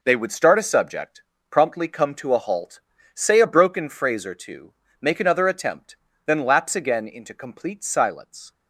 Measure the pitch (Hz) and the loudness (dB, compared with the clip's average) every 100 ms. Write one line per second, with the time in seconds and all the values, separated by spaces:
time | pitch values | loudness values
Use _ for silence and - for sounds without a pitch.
0 | - 127 107 - 160 202 208 127 92 78 | 0 0 -2 2 4 4 2 0 0 -8
1 | 73 - _ _ _ - 160 170 165 - | -12 -18 _ _ _ 2 2 0 -8 -2
2 | 143 139 139 120 - 87 87 - _ _ | -4 -4 -2 -2 0 -6 -6 -20 _ _
3 | _ - - 220 226 156 185 185 151 - | _ -4 2 4 6 4 4 0 -10 -4
4 | 131 110 92 90 - 73 69 _ _ _ | -4 -4 -8 -14 -16 -18 -20 _ _ _
5 | 139 165 180 170 185 185 123 82 _ - | -4 0 0 2 0 -2 -8 -8 _ -20
6 | _ _ - 156 127 147 165 196 135 117 | _ _ -2 0 4 2 2 -6 -2 -2
7 | 107 120 107 110 127 - 165 208 - - | -4 -16 -20 -18 -18 -12 -12 -10 -6 0
8 | 113 73 - - - _ | 0 -2 -18 -20 -20 _